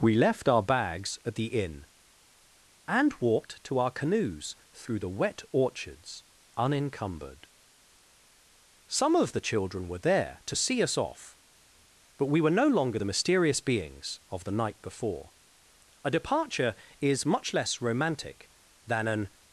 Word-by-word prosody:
We 115 -1 +6
left 220 - +4
our 115 -2 +6
bags 100 -5 0
at 120 - -4
the 110 - -2
inn, 90 -10 -4 1.0
and 275 - +4
walked 115 -2 0
to 135 - -2
our 125 0 +2
canoes 140 - -1 0.2
through 110 - -6
the 90 -2 -6
wet 205 - -1
orchards 130 -1 -2 0.3
unencumbered. 120 - -3 1.4
Some 285 - +4
of 325 -8 +3
the - - -2
children 95 -4 -2
were 90 +1 -8
there - - +2
to - - -4
see - - +3
us - - +2
off, - - -5 0.8
but 140 - +1
we 150 +4 +4
were 155 +2 +4
no 295 - +6
longer 130 - +3
the 100 -2 -2
mysterious 170 - +4
beings 80 - -3
of 95 -1 -8
the 100 - -6
night 110 -1 -1
before. - - -7 0.7
A - - +1
departure 280 - 0 0.2
is 140 -5 +3
much - - -2
less - - 0
romantic 130 +6 -2 0.4
than 110 -1 0
an 105 -2 -1
120 Hz, 145 wpm, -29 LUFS, 100-155 Hz, 1.4 s, We